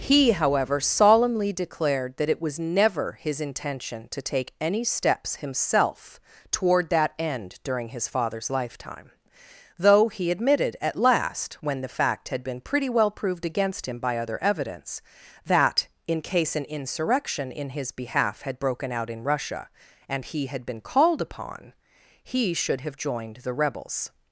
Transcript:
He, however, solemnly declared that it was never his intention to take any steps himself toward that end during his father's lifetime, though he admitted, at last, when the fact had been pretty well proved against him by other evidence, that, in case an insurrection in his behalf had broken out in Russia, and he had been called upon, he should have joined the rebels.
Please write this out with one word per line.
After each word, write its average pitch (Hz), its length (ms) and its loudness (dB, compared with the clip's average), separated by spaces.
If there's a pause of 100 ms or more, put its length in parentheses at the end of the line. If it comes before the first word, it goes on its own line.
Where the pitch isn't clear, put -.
He, 277 300 6
however, 143 480 2
solemnly 214 720 4
declared 143 640 -2
that 147 120 2
it 160 120 2
was 151 160 -2
never 170 640 0
his 147 200 -4
intention 135 680 -6
to - 120 -8
take - 380 -2
any 190 240 -2
steps - 520 0
himself - 840 -2 (300)
toward 180 400 2
that 160 300 2
end 131 440 -4
during 123 260 -4
his 120 180 -6
father's 117 420 -2
lifetime, - 600 -6 (680)
though 202 300 8
he 180 240 -2
admitted, 185 480 2
at - 160 -2
last, 190 680 2
when 139 200 -2
the 131 60 -6
fact 131 400 -2
had 131 160 -4
been 127 160 -6
pretty 277 280 -2
well 226 220 4
proved 185 340 -4
against 190 440 -2
him 120 100 -6
by 120 200 -2
other 117 220 -4
evidence, 147 600 -4 (420)
that, 151 440 2 (180)
in 160 160 0
case 165 320 -2
an 151 120 -2
insurrection 151 840 -4
in 139 200 -6
his 131 200 -6
behalf 120 520 0
had 135 180 -6
broken 127 320 -2
out 117 180 -4
in 113 140 -10
Russia, 135 440 -2 (400)
and 135 180 -4
he 143 200 -4
had 127 180 -6
been 113 160 -6
called 311 400 2
upon, - 540 -8 (480)
he 226 320 0
should 135 280 -2
have 139 140 -8
joined 113 420 -6
the 123 160 -6
rebels. - 580 -4 (200)